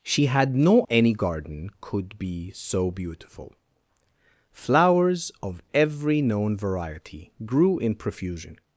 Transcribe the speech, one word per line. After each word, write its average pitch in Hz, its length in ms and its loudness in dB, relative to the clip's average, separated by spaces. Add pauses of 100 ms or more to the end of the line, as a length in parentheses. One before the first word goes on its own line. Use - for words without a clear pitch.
She - 220 0
had 135 300 2
no 190 340 6
any 117 240 6
garden 78 560 -4 (120)
could 101 380 -6
be 90 340 -6
so 92 380 -2
beautiful. 87 640 -12 (1000)
Flowers 180 800 2 (100)
of 90 200 -8 (120)
every 151 480 2
known 107 360 0
variety 90 760 -8 (120)
grew 156 340 2
in 113 160 0
profusion. 85 640 -8 (180)